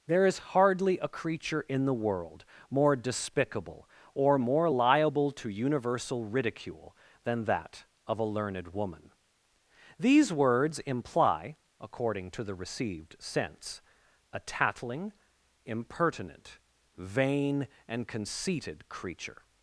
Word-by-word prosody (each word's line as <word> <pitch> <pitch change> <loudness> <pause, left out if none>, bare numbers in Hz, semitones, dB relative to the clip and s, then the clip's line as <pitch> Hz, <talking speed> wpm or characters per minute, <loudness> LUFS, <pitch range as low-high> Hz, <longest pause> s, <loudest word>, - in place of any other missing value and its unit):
There 180 +4 +5
is 190 - +3
hardly 190 -1 +4
a 150 - -2
creature 160 0 -4
in 135 -1 -1
the 135 - +2
world 95 -9 -3 0.2
more 145 +2 +5
despicable 125 -1 -3 0.3
or 140 0 +5
more 145 +7 +3
liable 145 +2 +5
to 130 -4 -9
universal 120 +1 -2
ridicule 115 0 -4 0.3
than 120 -2 -1
that 110 - -3 0.2
of - - -2
a 110 - +1
learned 105 -4 -4
woman: 90 -5 -7 0.9
these 280 +4 +7
words 145 0 +3
imply, 125 -4 +1 0.2
according 100 -6 -5
to 120 - -7
the 100 -1 -7
received 90 - -7
sense, - - -5 0.5
a - - -7
tattling, 140 - -2 0.5
impertinent, 115 - -4 0.4
vain 135 +8 0 0.2
and 115 +1 -6
conceited 120 - -5
creature." - - -10
125 Hz, 115 wpm, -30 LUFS, 110-145 Hz, 0.9 s, these